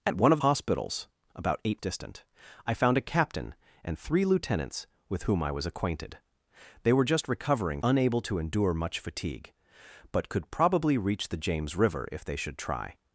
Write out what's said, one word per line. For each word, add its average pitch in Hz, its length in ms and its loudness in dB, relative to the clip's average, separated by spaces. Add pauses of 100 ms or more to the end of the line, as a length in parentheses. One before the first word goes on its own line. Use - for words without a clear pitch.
At 92 140 0
one 123 160 6
of 151 80 2
hospitals, - 680 0 (260)
about 87 300 -2
eight 107 160 -2
distant, - 460 -8 (440)
I 120 80 0
found 127 220 4
a 131 100 0
captain 78 480 -2 (280)
and 82 160 -4
three 185 260 2
lieutenants 131 640 0 (220)
with 95 160 -4
whom 90 180 2
I 73 80 0
was 71 160 -4
acquainted. - 520 -6 (680)
They 117 80 6
were 131 120 6
just 151 220 0
recovering 107 560 0
unable 127 400 2
to 95 160 -4
endure 87 360 0
much 82 260 -4
fatigue, - 540 -8 (580)
but 90 160 0
could - 220 -4
probably 160 480 2
reach 101 320 -2
the 82 80 -4
James 78 380 -2
River 82 360 2
if - 140 -10
they 71 100 -4
should 69 220 -8
try. 53 380 -6 (180)